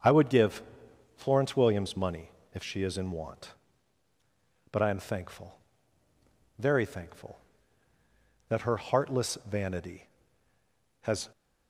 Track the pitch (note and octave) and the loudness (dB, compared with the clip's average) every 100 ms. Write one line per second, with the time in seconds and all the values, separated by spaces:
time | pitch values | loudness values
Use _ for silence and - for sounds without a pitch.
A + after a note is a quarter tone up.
0 | A#2+ D3+ C3+ B2+ G#2+ - - - - - | 8 6 6 6 4 2 -16 -20 -20 -20
1 | _ _ - C3+ C3+ - A#2+ G#2 F#2+ F#2+ | _ _ 0 2 2 4 4 4 -2 -4
2 | F#2 E2+ E2 - _ F#2+ - G2+ F#2+ F#2+ | -4 -4 -14 -20 _ -12 -10 -4 -4 -4
3 | F#2 E2 D#2 - - - _ _ _ _ | -6 -8 -10 -16 -20 -20 _ _ _ _
4 | _ _ _ _ _ _ _ G#2+ G#2+ G2 | _ _ _ _ _ _ _ 0 0 0
5 | - G2+ F2 - F#2 - _ _ _ _ | -4 -8 -8 -16 -20 -20 _ _ _ _
6 | _ _ _ _ _ - C3 C#3+ G#2 F#2 | _ _ _ _ _ -2 2 2 0 -6
7 | E2 - - - _ _ _ _ _ _ | -14 -18 -20 -20 _ _ _ _ _ _
8 | _ _ _ _ _ A2 - A2+ - C3 | _ _ _ _ _ -2 0 -2 2 0
9 | D3 C3 A2+ - G#2 G#2 F#2+ F2+ F2+ - | 2 -2 -2 -6 -4 -4 -2 -6 -8 -16
10 | - _ _ _ _ _ _ _ _ _ | -20 _ _ _ _ _ _ _ _ _
11 | - G#2+ - _ _ _ | -4 -4 -6 _ _ _